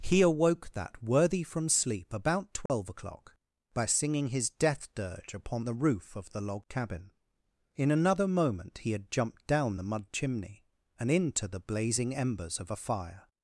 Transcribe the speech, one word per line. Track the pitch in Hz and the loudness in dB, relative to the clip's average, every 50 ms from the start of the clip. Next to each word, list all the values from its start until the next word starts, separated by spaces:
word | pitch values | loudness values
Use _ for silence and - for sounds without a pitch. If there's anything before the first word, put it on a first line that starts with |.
He | - - 180 190 | 4 4 6 6
awoke | 190 170 160 151 165 170 175 170 - - | 6 6 6 6 4 4 4 2 -4 -10
that | - 104 87 - - - | -8 -8 -8 -8 -10 -10
worthy | 120 113 123 143 170 175 190 185 160 | -2 2 4 4 6 4 2 -2 -4
from | - - 165 160 156 | -4 -4 -4 0 2
sleep | - - - 127 110 95 87 _ | 2 2 2 0 -2 -4 -6 _
about | - 107 - 151 170 196 196 _ _ | -10 -2 0 0 0 0 -2 _ _
twelve | - - - 139 110 98 - | -8 -4 -2 -2 -2 -2 -6
o'clock | - - - - - - _ - _ _ _ _ _ _ _ _ _ | -12 -10 -10 -10 -10 -12 _ -20 _ _ _ _ _ _ _ _ _
by | 120 117 | -2 0
singing | 104 - - 151 147 151 147 143 | 2 2 2 2 2 0 0 0
his | 127 123 135 117 - | 0 -2 -2 -2 -2
death | _ _ 151 156 139 - - - _ | _ _ 2 2 2 0 -8 -12 _
dirge | - 101 90 92 90 - - - | -6 -6 -6 -8 -10 -12 -12 -14
upon | 98 - - 123 117 117 | -12 -8 -6 -6 -4 -4
the | 120 117 | -4 -2
roof | 117 143 160 117 92 - - - | 2 2 2 2 2 -4 -10 -12
of | 104 95 - | -12 -12 -10
the | - 107 | -10 -8
log | 101 101 98 104 - | -6 -6 -6 -8 -10
cabin. | _ - 131 120 104 101 90 95 101 _ _ _ _ _ _ _ _ _ _ _ _ _ | _ -6 -6 -4 -4 -8 -10 -10 -16 _ _ _ _ _ _ _ _ _ _ _ _ _
In | - 135 143 | 0 2 2
another | 151 156 165 185 190 190 202 | 4 4 4 4 4 4 2
moment | 190 185 180 165 139 101 87 95 - _ - | 2 4 4 2 2 0 -2 -8 -12 _ -6
he | - 117 | -4 -4
had | 107 101 98 _ | -4 -4 -6 _
jumped | - 131 117 113 - _ _ | 0 0 0 0 -4 _ _
down | - 147 151 143 117 98 | 0 2 2 2 0 -2
the | 90 92 101 | -2 -2 -4
mud | 110 107 104 _ | -4 -4 -6 _
chimney, | - - 147 135 127 110 92 98 101 - _ _ _ _ _ _ _ - | -6 -4 -2 -2 -2 -2 -4 -8 -12 -20 _ _ _ _ _ _ _ -4
and | 117 120 | 0 2
into | 156 185 185 147 - - 110 | 2 2 2 2 -2 -2 -4
the | 92 92 92 | -4 -8 -10
blazing | - - 107 107 110 117 110 120 120 123 135 | -6 -4 -2 0 0 0 0 0 0 -2 0
embers | 139 127 127 117 90 85 82 - - | 0 0 0 0 -2 -4 -6 -6 -8
of | 92 - | -6 -6
a | 110 | -8
fire. | - - - 117 98 87 85 92 98 - _ _ _ | -6 -2 -2 -2 -2 -4 -10 -12 -18 -20 _ _ _